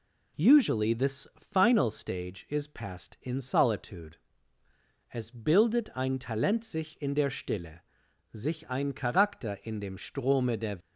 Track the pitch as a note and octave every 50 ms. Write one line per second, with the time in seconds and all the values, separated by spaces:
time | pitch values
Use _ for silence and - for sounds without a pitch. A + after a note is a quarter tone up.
0 | _ _ _ _ _ _ _ - D3+ A3+ D4 D4+ A3+ - B2 G#2+ G#2+ A2 A#2 A2+
1 | C3 C#3 - - - - _ - - - - F#3+ F#3+ A#3 B3+ G3+ C3+ A2 - -
2 | - - G2 F2+ F2+ F2+ F#2+ - - _ D3 D3 C#3+ - _ - B2 G2 F#2 F2+
3 | - - - _ - C3 B2 C3+ B2+ - - F3 C#3+ A#2+ G#2+ G2 - - G#2 F2
4 | D#2+ D#2 - _ _ _ _ _ _ _ _ _ _ _ _ _ _ _ _ _
5 | _ _ - A#2+ A2 - - A#2+ A2 D3 D#3+ G3 A3+ A#3 A3 A#3+ A3 - - C3
6 | C3 C3+ C3+ C3 - - A#2 G#2+ B2+ F3 A3 A3 A3+ - - D#3+ D#3+ - - _
7 | D3 C#3 C#3+ D3 C#3+ C#3 C3 - - - A#2 F#2 E2+ D#2+ D#2 - _ _ _ _
8 | _ _ _ _ _ _ - G#2+ G#2+ D3+ E3 - - - B2+ C3+ C#3+ C#3+ C3 -
9 | C3 A#2+ A#2+ F3+ G#3 - - _ - A2 G2+ - - A2+ A2 G#2+ G2+ G2 F#2+ F#2
10 | - - _ C#3 A#2+ C3 C#3 C3+ B2+ B2 A#2 G#2 A2+ G#2 G#2 F2 _ _ _